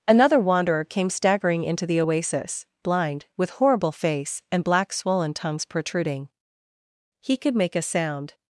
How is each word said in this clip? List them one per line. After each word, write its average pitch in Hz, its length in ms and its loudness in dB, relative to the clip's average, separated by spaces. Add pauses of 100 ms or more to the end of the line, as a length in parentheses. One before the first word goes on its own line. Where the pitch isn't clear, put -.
Another 254 320 6
wanderer 180 440 2
came 185 260 -2
staggering 185 540 0
into 170 220 -4
the 165 160 0
oasis, 160 640 -2 (180)
blind, 165 420 -2 (120)
with 185 140 -2
horrible 240 400 2
face, 147 500 -4 (100)
and 180 120 0
black 180 300 0
swollen 180 400 -2
tongues 151 320 -6
protruding. 156 640 -6 (920)
He 262 180 0
could 269 180 -2
make 185 200 0
a 170 60 0
sound. 151 540 -4 (180)